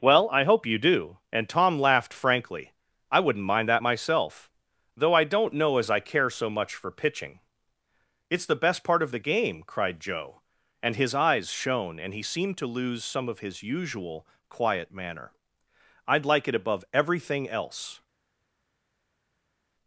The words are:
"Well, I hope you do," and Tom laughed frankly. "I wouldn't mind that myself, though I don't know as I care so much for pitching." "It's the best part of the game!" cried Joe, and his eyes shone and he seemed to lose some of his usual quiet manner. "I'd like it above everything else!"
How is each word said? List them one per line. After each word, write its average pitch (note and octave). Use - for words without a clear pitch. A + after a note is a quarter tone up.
"Well, C#3+
I C3+
hope A3
you A2+
do," G#2+
and A2+
Tom F3
laughed C3+
frankly. A#2+
"I D3
wouldn't A#2
mind A2
that A#2
myself, A#2+
though D#3
I D#3+
don't G3
know D3
as A2
I G#2
care C3+
so A2+
much G#2
for F#2+
pitching." D#2+
"It's F3
the E3
best E3
part E3+
of C#3+
the B2
game!" B2+
cried F#2
Joe, D#2+
and A2+
his C3
eyes C#3
shone G2
and F#2+
he G#2+
seemed F#3
to C#3+
lose A#2+
some C3
of A2
his G2
usual G#2+
quiet G2+
manner. E2+
"I'd C#3+
like D3
it A#2+
above G2
everything D3
else!" -